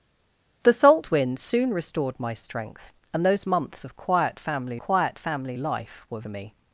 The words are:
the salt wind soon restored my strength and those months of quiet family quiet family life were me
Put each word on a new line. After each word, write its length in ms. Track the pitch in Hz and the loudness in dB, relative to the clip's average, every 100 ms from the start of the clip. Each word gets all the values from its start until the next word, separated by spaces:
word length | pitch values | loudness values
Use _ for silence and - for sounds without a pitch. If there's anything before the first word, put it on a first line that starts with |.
| _ _ _ _ _ _ | _ _ _ _ _ _
the 100 | 240 | 4
salt 360 | 233 285 320 - | 8 8 6 2
wind 300 | 151 127 131 | 0 0 2
soon 340 | - 240 254 | 2 2 0
restored 460 | 185 - 160 131 - | -2 -4 -4 -4 -4
my 160 | 117 | -4
strength 560 | 113 - 120 110 - - _ _ | -2 -2 -6 -10 -14 -20 _ _
and 100 | 165 | 0
those 220 | 180 202 185 | 2 2 0
months 400 | 180 131 - - | -2 -2 -6 -8
of 100 | - | -10
quiet 420 | - 180 147 - | 0 0 0 -4
family 440 | - 143 123 120 | -6 -6 -6 -10
quiet 400 | - 190 151 - | -2 0 0 -4
family 420 | 170 147 131 123 | -6 -6 -6 -6
life 480 | 147 117 113 - - | -4 -6 -8 -18 -12
were 120 | 110 113 | -12 -10
me 280 | 101 101 _ _ | -12 -12 _ _